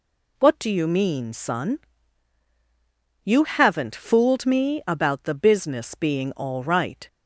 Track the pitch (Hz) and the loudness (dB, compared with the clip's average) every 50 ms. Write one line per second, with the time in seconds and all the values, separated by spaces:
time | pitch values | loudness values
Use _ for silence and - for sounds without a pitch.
0 | _ _ _ _ _ _ _ _ 262 294 320 _ - 226 202 180 160 160 170 185 | _ _ _ _ _ _ _ _ 4 4 4 _ -4 -2 -2 0 0 0 0 0
1 | 202 185 156 131 120 113 117 - - - 120 117 131 196 277 320 _ _ _ _ | 0 0 -2 -2 -4 -6 -10 -10 -6 -6 -4 -4 -2 -4 -4 -6 _ _ _ _
2 | _ _ _ _ _ _ _ _ _ _ _ _ _ _ _ _ _ _ _ _ | _ _ _ _ _ _ _ _ _ _ _ _ _ _ _ _ _ _ _ _
3 | _ _ _ _ _ 196 220 277 311 - - - 285 220 170 160 131 107 - - | _ _ _ _ _ 2 2 2 2 2 2 2 2 2 2 0 -6 -6 -8 -12
4 | - - 233 226 233 254 262 254 - 262 262 262 269 277 294 302 - - 170 147 | -2 2 4 4 4 4 0 0 0 0 0 0 0 -2 -4 -4 -4 -6 -2 0
5 | 165 147 139 139 _ 165 147 139 - 214 214 196 - 156 135 120 113 - - _ | 0 -2 -2 -2 _ -6 -4 2 4 4 4 4 0 -6 -6 -6 -8 -10 -8 _
6 | - 151 143 135 131 135 - - 135 135 131 131 123 147 175 180 156 101 - _ | -2 -2 -2 -2 -4 -6 -6 -8 -8 -6 -6 -6 -2 0 0 0 0 -2 -8 _
7 | - _ _ _ _ | -20 _ _ _ _